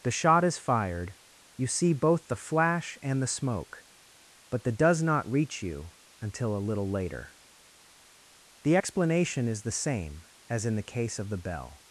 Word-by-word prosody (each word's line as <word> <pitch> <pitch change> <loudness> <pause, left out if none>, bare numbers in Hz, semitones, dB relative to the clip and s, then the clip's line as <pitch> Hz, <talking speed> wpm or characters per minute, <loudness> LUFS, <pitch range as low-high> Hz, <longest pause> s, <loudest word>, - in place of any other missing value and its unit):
The 125 - 0
shot 165 +7 +6
is 175 -4 +3
fired, 95 -7 -1 0.4
you 130 +1 -1
see 175 +6 +3
both 160 +3 +3
the - - -2
flash 165 +1 +1
and 135 -1 -1
the 130 -3 0
smoke, 120 - -5 0.6
but 125 - -3
the 125 - 0
does 160 +7 +4
not 155 -8 +2
reach 140 +4 0
you 85 -4 -8 0.3
until 105 0 -4
a 100 - -4
little 100 -2 -2
later. 95 -5 -6 1.3
The 155 +5 +5
explanation 170 -9 +2
is 110 -2 -4
the 115 - -4
same 85 - -3 0.2
as 115 0 -1
in 110 - 0
the 105 -1 -5
case 115 -3 -3
of 105 0 -7
the 105 - -4
bell. 80 -9 -10
120 Hz, 170 wpm, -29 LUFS, 100-155 Hz, 1.3 s, shot